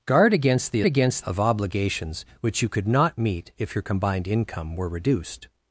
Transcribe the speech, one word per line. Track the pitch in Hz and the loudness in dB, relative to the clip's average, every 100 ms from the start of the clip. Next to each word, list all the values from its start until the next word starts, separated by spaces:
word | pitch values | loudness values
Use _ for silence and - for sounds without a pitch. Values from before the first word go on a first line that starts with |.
| - | 2
Guard | 135 220 | 4 6
against | 202 135 127 - | 4 4 2 0
the | 117 165 | 0 2
against | 135 127 - | 4 2 0
of | - 90 | -4 0
obligations | 110 107 101 101 98 - 82 85 - - | 2 2 -2 -2 -2 -2 -6 -10 -14 -4
which | 117 - | -4 -2
you | 117 | -2
could | 110 98 | 0 2
not | 131 165 - | 2 2 0
meet | 113 87 - _ | -2 -2 -8 _
if | 107 | -6
your | 110 | -4
combined | - 98 98 95 90 | -2 -2 0 -2 0
income | 110 107 - 80 82 | -2 -2 -6 -8 -6
were | 90 | -6
reduced. | 85 92 117 - - - _ _ | -2 0 -2 -4 -16 -20 _ _